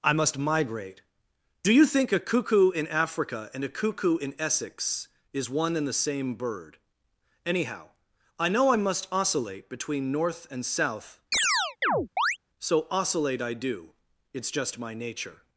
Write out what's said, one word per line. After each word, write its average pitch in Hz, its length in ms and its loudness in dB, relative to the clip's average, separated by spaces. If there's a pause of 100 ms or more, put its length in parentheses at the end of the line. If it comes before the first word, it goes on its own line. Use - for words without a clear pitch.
I 147 100 4
must 151 240 2
migrate. 131 640 -2 (580)
Do 196 100 4
you 285 140 10
think 269 260 2
a 190 80 2
cuckoo 214 520 4
in 160 160 -2
Africa 156 640 -2
and 135 100 -4
a 139 60 -4
cuckoo 202 480 0
in 139 220 -4
Essex - 680 -4 (240)
is 135 160 -4
one 160 280 0
AND 151 120 0
the 123 140 -2
same 139 320 -2
bird? 101 440 -6 (680)
Anyhow, 120 440 -4 (500)
I 170 100 0
know 254 240 4
I 226 60 4
must 196 340 0
oscillate 131 560 -2
between 135 440 -4
north 165 380 -2
and 127 140 -6
south, 120 560 -4 (1400)
so 160 320 0
oscillate 151 500 0
I 120 120 -2
do. 113 380 -6 (420)
It's 120 180 -6
just 135 260 -4
my 117 160 -8
nature. 113 500 -10 (140)